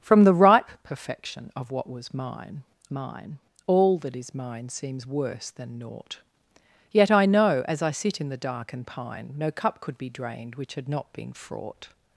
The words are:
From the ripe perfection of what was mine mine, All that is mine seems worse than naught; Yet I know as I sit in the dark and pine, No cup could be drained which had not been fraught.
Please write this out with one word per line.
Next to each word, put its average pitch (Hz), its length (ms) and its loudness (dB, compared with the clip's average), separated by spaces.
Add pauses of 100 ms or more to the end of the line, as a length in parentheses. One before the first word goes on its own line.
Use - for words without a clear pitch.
From 214 220 8
the 196 100 10
ripe 196 380 6 (100)
perfection - 720 -12
of 131 140 -8
what 131 180 -6
was 120 260 -14
mine 131 500 -10 (280)
mine, 139 480 -10 (280)
All 190 320 4
that 135 180 -8
is 123 180 -12
mine 123 340 -8
seems 131 380 -10
worse 135 460 -6
than 120 280 -14
naught; 113 420 -14 (720)
Yet 202 200 6
I 196 160 8
know 196 420 4
as 160 140 -2
I 160 80 0
sit - 280 -4
in 147 100 -6
the 135 80 -6
dark 123 360 -6
and 127 120 -8
pine, 120 520 -12
No 156 140 -2
cup - 300 -4
could 131 180 -10
be 131 100 -10
drained 120 460 -10
which 135 200 -10
had 131 140 -8
not 143 240 -6
been - 200 -12
fraught. - 560 -14 (280)